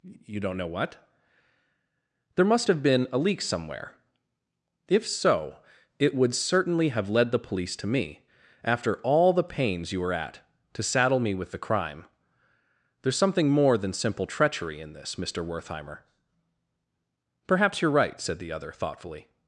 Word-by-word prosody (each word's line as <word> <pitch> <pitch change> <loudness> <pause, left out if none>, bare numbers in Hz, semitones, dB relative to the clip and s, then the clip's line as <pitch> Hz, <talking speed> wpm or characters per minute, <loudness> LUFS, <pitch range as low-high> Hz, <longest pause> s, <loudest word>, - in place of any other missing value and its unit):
"You 185 - -12
don't 95 -2 -4
know 90 -2 -4
what?" 85 +2 -6 1.3
"There 180 - +5
must 235 +2 +3
have 185 -8 +3
been 130 -3 +3
a 125 - -1
leak 185 +6 +1
somewhere" 80 -4 -5 0.9
"If - - +3
so, - - +1 0.4
it 145 0 +3
would 130 -2 +3
certainly 170 +4 +2
have 110 -7 -3
led 120 +3 +3
the 120 -1 0
police 95 -5 -4
to - - -7
me, 125 +2 -3 0.4
after 120 +1 0
all 165 +8 +5
the 180 -1 +3
pains 105 - -3
you 95 - -3
were 90 0 -2
at - - -6 0.3
to 115 - -6
saddle 130 +3 +3
me 105 -5 -1
with 90 -1 -8
the - - -9
crime. - - -3 1.0
There's 130 0 0
something 185 -6 +3
more 140 -4 +5
than 100 -3 -5
simple 100 -1 -2
treachery 85 - -1
in 75 -1 -14
this, - - -9
Mister 85 - -5
Wertheimer." 75 -3 -10 1.4
"Perhaps 200 +2 +3
you're 150 -4 +4
right," - - 0
said - - -4
the 85 -2 -9
other 80 - -9
thoughtfully. - - -9
125 Hz, 160 wpm, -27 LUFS, 95-155 Hz, 1.4 s, There